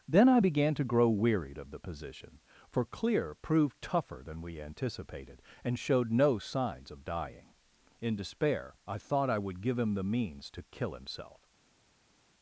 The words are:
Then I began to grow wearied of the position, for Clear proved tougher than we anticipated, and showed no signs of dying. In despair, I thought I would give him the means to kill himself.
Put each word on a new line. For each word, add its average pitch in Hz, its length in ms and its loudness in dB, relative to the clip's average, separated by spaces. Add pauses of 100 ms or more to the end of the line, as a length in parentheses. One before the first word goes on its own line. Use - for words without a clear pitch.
Then 190 200 8
I 254 120 8
began 151 380 4
to 147 80 0
grow 120 260 6
wearied 101 480 2
of 69 140 -12
the 76 80 -10
position, 76 600 -12 (300)
for 123 160 0
Clear 135 480 -2
proved 151 480 0
tougher 151 420 -4
than 82 180 -8
we 82 200 -8
anticipated, 73 800 -8 (220)
and 123 140 -2
showed 123 340 2
no 127 260 4
signs 98 540 -6
of 69 120 -16
dying. - 500 -8 (460)
In 113 160 -2
despair, 98 600 -4 (100)
I 104 120 -6
thought 139 320 -2
I 107 80 0
would 95 220 -6
give 120 180 -2
him 110 160 0
the 98 100 -2
means 98 480 -4
to - 100 -12
kill 98 300 -8
himself. - 540 -14 (960)